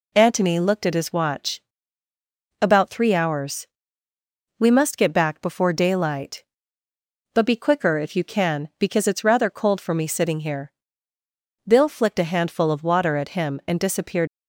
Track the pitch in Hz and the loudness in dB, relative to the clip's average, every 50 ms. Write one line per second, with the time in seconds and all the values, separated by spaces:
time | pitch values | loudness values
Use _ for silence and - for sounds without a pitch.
0 | _ _ _ 208 220 233 233 - 196 175 170 170 175 196 214 _ - 180 160 165 | _ _ _ 4 4 4 4 2 0 0 0 0 0 0 -2 _ -2 -2 -2 -2
1 | 165 - - 175 165 151 139 - - - - - _ _ _ _ _ _ _ _ | -4 -2 -4 -2 -2 -2 -4 -6 -8 -10 -10 -10 _ _ _ _ _ _ _ _
2 | _ _ _ _ _ _ _ _ _ _ _ _ - 185 208 196 185 _ - - | _ _ _ _ _ _ _ _ _ _ _ _ 2 4 4 2 2 _ -2 -2
3 | 233 226 196 170 165 165 156 143 139 143 - - - _ _ _ _ _ _ _ | 0 2 2 2 0 0 -2 -4 -6 -8 -10 -12 -14 _ _ _ _ _ _ _
4 | _ _ _ _ _ _ _ _ _ _ _ _ 220 233 240 262 294 - - - | _ _ _ _ _ _ _ _ _ _ _ _ 4 4 4 4 2 0 0 0
5 | 208 165 156 180 165 156 156 _ - 175 - - 185 180 170 156 180 180 190 185 | 0 2 2 0 0 0 -2 _ -8 -8 -2 0 0 0 2 2 0 0 2 0
6 | 170 151 147 139 139 - - - _ _ _ _ _ _ _ _ _ _ _ _ | -2 -2 -4 -6 -8 -12 -14 -20 _ _ _ _ _ _ _ _ _ _ _ _
7 | _ _ _ _ _ _ _ 226 220 247 233 - - - 294 285 - 175 156 151 | _ _ _ _ _ _ _ 0 2 2 -2 0 2 0 0 2 2 -2 0 -2
8 | 151 - - 185 170 - - 214 190 170 151 143 147 - _ _ 202 190 - 214 | -4 -4 -4 -6 -6 -2 -2 -2 0 0 0 -2 -6 -10 _ _ -4 0 0 0
9 | 202 214 190 - - 214 226 247 233 196 _ - - 208 202 190 - - 165 165 | 0 0 -4 0 2 2 2 2 0 -2 _ -2 0 0 0 0 -2 -4 -4 -4
10 | 160 156 - - 170 160 160 156 151 156 143 139 139 147 _ _ _ _ _ _ | -4 -4 -2 -2 -2 -2 -2 -4 -4 -6 -6 -6 -8 -14 _ _ _ _ _ _
11 | _ _ _ _ _ _ _ _ _ _ _ _ _ 196 220 254 294 302 - - | _ _ _ _ _ _ _ _ _ _ _ _ _ 4 4 6 4 2 0 -2
12 | 233 208 _ - 175 156 190 175 170 165 - - 170 156 156 143 156 165 170 180 | -2 0 _ -2 -2 0 0 -2 -2 -2 -2 -2 0 0 0 -2 0 0 0 2
13 | 180 165 147 147 143 - - 190 165 147 139 139 _ - 175 170 - 190 - - | 2 0 -2 -2 -4 -4 -4 -4 -4 -4 -6 -6 _ -4 -2 -2 -2 -2 -2 -4
14 | 180 - - 175 165 156 _ _ _ | -8 -4 -2 -2 -2 -2 _ _ _